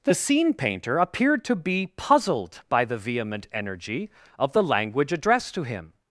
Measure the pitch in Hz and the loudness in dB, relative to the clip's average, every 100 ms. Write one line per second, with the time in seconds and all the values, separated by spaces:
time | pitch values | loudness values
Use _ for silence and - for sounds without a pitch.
0 | - 175 - 285 330 - 110 95 117 147 | 2 2 2 2 2 0 -2 -2 -2 0
1 | 175 - 262 294 - 208 185 185 190 - | 0 2 2 2 0 -2 0 -2 -4 -8
2 | - 294 208 131 87 - _ 123 120 117 | 2 4 4 -2 -4 -14 _ 0 2 -2
3 | 104 120 110 107 - 110 101 92 101 123 | -4 -4 -4 -6 -8 -8 -6 -8 -6 -6
4 | 214 _ - - 135 - 185 107 107 117 | -8 _ -20 -4 0 2 2 2 2 -2
5 | 143 170 202 185 - 196 127 104 80 _ | 0 0 2 2 0 -6 -6 -6 -10 _
6 | _ | _